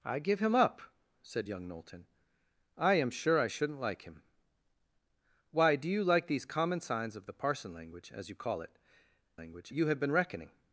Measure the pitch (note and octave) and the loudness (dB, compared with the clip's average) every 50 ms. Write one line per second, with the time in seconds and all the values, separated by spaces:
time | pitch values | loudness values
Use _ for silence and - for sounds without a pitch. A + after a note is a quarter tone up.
0 | _ A#2 A#2+ C#3+ D3+ F#3+ G#3 G3 G#3+ A3 A3 B3+ A#3 - - - - - _ _ | _ -4 -4 -2 0 0 2 2 2 4 6 6 6 6 4 -6 -20 -20 _ _
1 | _ _ _ _ _ - - A#2+ G#2 G2+ G2+ F#2 F2+ F2 E2+ E2 E2 - - F2 | _ _ _ _ _ -6 -4 -4 -4 -4 -6 -6 -6 -8 -10 -10 -12 -14 -18 -18
2 | F2+ _ _ _ _ _ _ _ _ _ _ _ _ _ _ - D3+ F#3 G3+ F3 | -18 _ _ _ _ _ _ _ _ _ _ _ _ _ _ 0 2 4 4 4
3 | C3+ B2 - - - D#3 E3 D#3 B2 G#2 - - D3+ D3 D3+ C3+ C3 A2 F2+ - | 2 0 -2 0 2 4 4 4 2 0 0 -2 -2 -2 -2 -4 -4 -4 -4 -4
4 | - F2 E2 D#2 _ _ _ _ _ _ _ _ _ _ _ _ _ _ _ _ | -10 -18 -18 -18 _ _ _ _ _ _ _ _ _ _ _ _ _ _ _ _
5 | _ _ _ _ _ _ _ _ _ _ - D#3 D#3+ D#3+ D3 C3+ C#3 E3+ G3 G#3+ | _ _ _ _ _ _ _ _ _ _ 2 4 6 6 6 4 0 -2 -2 0
6 | G3+ F3+ F3 F3+ F3 F3 D#3 B2 - - - D#3 E3 F3 F3+ E3+ - - B2 A2+ | 2 4 4 4 4 2 -2 -2 -2 -4 -2 0 0 0 0 -4 -2 -4 -2 -2
7 | A2+ A2+ G#2 G#2 F#2+ - - _ - C#3 C#3+ - - G2+ E2+ E2 E2 E2 E2+ F2 | -2 -6 -8 -10 -12 -12 -10 _ -2 -2 -2 -2 -6 -12 -12 -12 -12 -12 -14 -16
8 | - - - - F#2+ - G2 _ - B2 G#2 E2+ - - _ _ _ _ _ _ | -16 -12 -12 -10 -10 -10 -12 _ -4 -4 -2 -4 -4 -10 _ _ _ _ _ _
9 | _ _ _ _ _ _ _ - E2 E2 E2 F2 - - B2 D3+ E3 D3+ D3+ C3 | _ _ _ _ _ _ _ -16 -16 -14 -14 -16 -14 -8 -2 -2 0 0 0 0
10 | C#3+ C#3 D3 F3 F3+ - - F2 D#2 - _ _ _ _ | 0 2 2 2 0 0 -6 -12 -12 -14 _ _ _ _